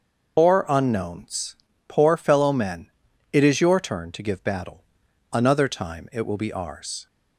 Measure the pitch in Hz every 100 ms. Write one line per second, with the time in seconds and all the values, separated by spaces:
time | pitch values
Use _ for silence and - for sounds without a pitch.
0 | _ _ _ - 170 190 - 139 131 104
1 | 87 87 113 - - - _ _ _ -
2 | 151 165 - 143 143 135 98 85 90 _
3 | _ _ _ 147 143 131 170 185 - 90
4 | 82 - 107 92 - 95 82 - _ _
5 | _ _ _ 120 123 143 135 - 87 82
6 | - 117 110 104 107 95 82 71 - -
7 | - _ _